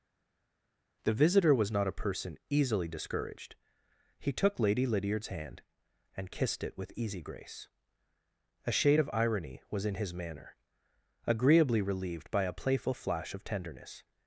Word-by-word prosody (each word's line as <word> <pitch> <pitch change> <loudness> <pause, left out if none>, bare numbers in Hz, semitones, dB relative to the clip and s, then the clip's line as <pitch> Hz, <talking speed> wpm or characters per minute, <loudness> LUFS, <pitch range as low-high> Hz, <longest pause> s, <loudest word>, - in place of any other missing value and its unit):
The 110 - +2
visitor 160 - +6
was 110 -4 +1
not 100 -1 +1
a 95 - -6
person 95 -6 -3
easily 125 - +2
discouraged. 80 -1 -6 0.6
He 140 - -2
took 200 +4 +1
Lady 110 +4 +3
Lydiard's 105 -1 -1
hand, 75 -5 -8 0.5
and 95 -1 -7
kissed - - -1
it - - -5
with - - -8
easy 105 -6 -4
grace. - - -11 1.0
A - - 0
shade 145 +1 +5
of 155 - +2
irony 105 - -1
was 100 0 -3
in 100 -2 -1
his 95 -4 -4
manner, 85 -3 -9 0.7
agreeably 125 0 +5
relieved 95 -4 -4
by 100 - +2
a 90 - -4
playful 130 -1 0
flash 90 -9 -4
of 100 - -12
tenderness. 90 -6 -8
105 Hz, 145 wpm, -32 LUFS, 90-125 Hz, 1.0 s, visitor